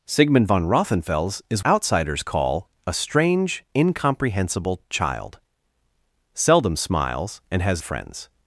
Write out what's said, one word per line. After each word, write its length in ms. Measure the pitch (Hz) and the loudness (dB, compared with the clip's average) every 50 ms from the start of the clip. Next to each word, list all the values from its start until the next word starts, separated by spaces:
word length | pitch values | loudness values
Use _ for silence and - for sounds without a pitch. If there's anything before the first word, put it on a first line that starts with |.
| _ | _
Sigmund 420 | - - - 143 147 143 127 110 | -4 2 2 4 6 6 4 6
von 200 | 92 101 92 82 | 6 4 2 4
Rothenfels 760 | 85 101 165 202 - 113 90 82 - 82 76 82 95 101 - _ _ | 2 2 2 2 0 -2 -2 0 -2 -2 -2 -2 -4 -6 -10 _ _
is 140 | 117 101 - | -6 -2 2
outsiders 560 | 147 196 214 - - - 85 80 73 73 69 | 2 2 2 2 0 0 0 0 -2 -4 -6
call 460 | - - - 82 67 65 69 82 - _ _ _ _ | -6 -4 -2 -2 0 0 -2 -4 -6 _ _ _ _
"a 60 | 90 | -6
strange, 720 | 90 - - - - 147 160 175 180 185 190 180 - - _ _ _ | -6 -6 -8 0 0 2 2 2 2 0 0 -2 -6 -10 _ _ _
incomprehensible 1040 | 135 156 180 165 - - 143 135 _ 139 123 95 101 95 87 - 101 82 92 92 - _ _ | 2 2 2 0 0 -2 -2 0 _ -4 -2 0 0 -2 -2 -2 -4 -4 -4 -6 -6 _ _
child;" 500 | - - 90 69 65 55 50 52 - _ _ _ _ _ _ _ _ _ _ _ _ _ _ _ _ _ _ _ _ | -4 -4 -2 -2 -4 -6 -10 -14 -16 _ _ _ _ _ _ _ _ _ _ _ _ _ _ _ _ _ _ _ _
seldom 420 | - - - 160 170 123 92 80 | -2 2 4 4 4 4 2 -2
smiles, 640 | - - - 92 78 69 64 62 65 85 104 - - _ _ | -2 -2 -2 0 0 0 -2 -4 -6 -6 -8 -10 -16 _ _
and 100 | 92 92 | -2 -2
has 220 | 90 101 92 80 | 0 0 -2 -2
friends. 460 | - - 73 57 50 - - - - _ _ _ _ | -4 -8 -8 -8 -8 -12 -16 -18 -18 _ _ _ _